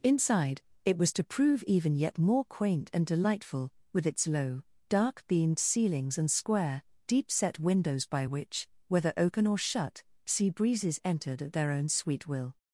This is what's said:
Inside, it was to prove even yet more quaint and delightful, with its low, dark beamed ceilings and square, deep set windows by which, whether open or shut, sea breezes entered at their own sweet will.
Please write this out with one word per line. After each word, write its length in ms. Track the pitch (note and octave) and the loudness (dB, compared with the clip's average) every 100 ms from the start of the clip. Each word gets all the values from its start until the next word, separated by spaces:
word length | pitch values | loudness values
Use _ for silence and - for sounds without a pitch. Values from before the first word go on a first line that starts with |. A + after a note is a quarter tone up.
Inside, 600 | B3+ C#4 - G#3 C#3 C3+ _ - | 4 2 4 2 2 -2 _ -4
it 140 | - F3+ | 0 2
was 160 | F3 | 2
to 100 | - | 0
prove 400 | - - C#4+ C#4 | -4 2 2 2
even 300 | - F#3 D#3+ | 2 2 2
yet 220 | C#3+ D#3 - | 0 0 2
more 260 | E3+ B3+ | 2 2
quaint 460 | C4 - G#3 E3+ - | -2 -2 0 0 -2
and 140 | F3 | -2
delightful, 680 | D#3+ E3 G3+ G#3 - C3+ C3 - _ | 0 2 0 -2 -4 -6 -6 -12 _
with 140 | F#3+ D#3 | -2 -2
its 180 | - | -2
low, 380 | E3 D3+ C3+ B2+ - _ _ | -2 -2 -2 -6 -12 _ _
dark 340 | G3+ A#3+ - - | 2 2 -2 -2
beamed 320 | F3 D#3+ D#3+ | 2 2 2
ceilings 580 | - A#3 A3 D3 C3+ C3+ | 0 0 0 0 -4 -2
and 140 | D#3 | 0
square, 500 | - - G#3+ D#3+ C3+ _ _ | -2 0 0 0 -4 _ _
deep 240 | - B3+ - | -2 0 0
set 300 | - F#3+ - | -2 -2 0
windows 480 | D#3+ F#3+ E3 C3+ - | 2 2 2 -2 -2
by 180 | C#3 | -2
which, 420 | C3 C#3 C#3 - - - _ | -2 -4 -6 -10 -12 -20 _
whether 240 | F3+ E3 - | 0 2 2
open 280 | F3 G#3+ G#3+ | 0 2 0
or 120 | G3+ | 0
shut, 460 | - A#3+ D3 - _ - - | -2 -4 -4 -8 _ -18 -6
sea 220 | - G3 | 0 0
breezes 520 | F3 A3+ A#3 F#3+ D3+ | 2 0 0 -2 -2
entered 380 | F#3 D#3+ C#3+ C3 | -2 -2 -4 -6
at 100 | C#3+ | -4
their 180 | D#3+ D3 | -2 -2
own 200 | C#3+ D3+ | -2 -2
sweet 360 | - - C#3 - | -2 -2 -4 -4
will. 300 | C#3 B2+ - _ | -6 -6 -12 _